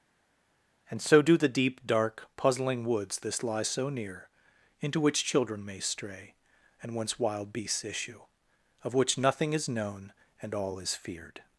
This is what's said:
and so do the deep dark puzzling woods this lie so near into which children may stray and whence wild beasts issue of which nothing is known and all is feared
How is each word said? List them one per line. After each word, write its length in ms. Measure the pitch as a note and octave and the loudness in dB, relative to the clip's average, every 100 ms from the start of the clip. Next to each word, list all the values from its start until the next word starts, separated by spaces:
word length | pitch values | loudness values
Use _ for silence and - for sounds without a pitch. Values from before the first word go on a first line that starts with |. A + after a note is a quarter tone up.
| _ _ _ _ _ _ _ _ _ | _ _ _ _ _ _ _ _ _
and 100 | A2+ | -8
so 200 | - D3+ | 8 8
do 160 | D3 E3 | 10 6
the 120 | D3 | 6
deep 360 | B2 C3 B2+ | 4 0 0
dark 420 | A2+ A2+ A2 - - - | 0 2 2 -4 -20 0
puzzling 480 | C#3 B2+ C3 B2 | 2 2 -2 -2
woods 340 | A#2 A2+ G2 - | 0 -2 -2 -6
this 240 | A2 - | -6 -4
lie 200 | A#2+ A2 | -4 -2
so 260 | G#2+ - C3+ | -2 -4 -4
near 400 | C3 G2+ F2+ - _ _ _ _ _ | -4 -8 -12 -18 _ _ _ _ _
into 200 | D3 D#3+ | -4 2
which 240 | D3 D3 | 4 2
children 400 | - D3+ A2+ G#2+ | 2 2 2 -4
may 140 | G2+ F#2+ | -8 -8
stray 560 | - - G#2+ F#2+ G2+ _ _ _ _ _ | -6 -6 -10 -14 -18 _ _ _ _ _
and 120 | A#2+ | -6
whence 240 | A#2 A2 - | -4 -4 -2
wild 320 | A2+ G#2 G#2 | -2 -2 -6
beasts 320 | A2 G2 - | -8 -6 -6
issue 380 | G#2+ G2 - - - _ _ _ _ _ | -6 -8 -8 -12 -20 _ _ _ _ _
of 100 | B2 | -2
which 240 | B2+ B2+ - | 2 2 4
nothing 360 | C3+ - D#3 | 2 2 -2
is 140 | D#3 D3 | -2 -2
known 460 | A2+ G#2 G2+ G2 _ _ _ | -2 -4 -6 -16 _ _ _
and 120 | A2 | -6
all 260 | G#2 F#2+ F#2+ | -4 -4 -4
is 160 | F2+ | -6
feared 460 | - - E2+ E2 - _ | -6 -8 -12 -14 -20 _